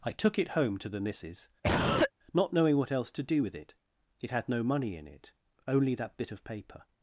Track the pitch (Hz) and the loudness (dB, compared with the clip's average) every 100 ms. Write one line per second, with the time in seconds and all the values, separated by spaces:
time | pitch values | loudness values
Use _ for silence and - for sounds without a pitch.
0 | 120 - 214 208 170 - 127 98 107 98 | -4 0 2 2 0 0 0 0 -6 -4
1 | 101 - 80 90 - _ - - - - | -4 -4 -12 -14 -18 _ -2 2 2 2
2 | 320 _ - - 196 170 160 143 123 135 | 2 _ -2 0 2 4 6 4 2 -2
3 | 117 - 139 156 107 80 76 _ _ _ | -2 -6 0 2 2 -4 -14 _ _ _
4 | _ _ - 123 - 120 117 143 120 85 | _ _ -4 -4 0 0 2 0 -2 -6
5 | 73 73 - _ _ _ - 139 135 123 | -12 -18 -20 _ _ _ 0 2 2 0
6 | 113 - 120 101 - 110 - - - _ | -6 -6 -8 -8 -10 -12 -12 -20 -20 _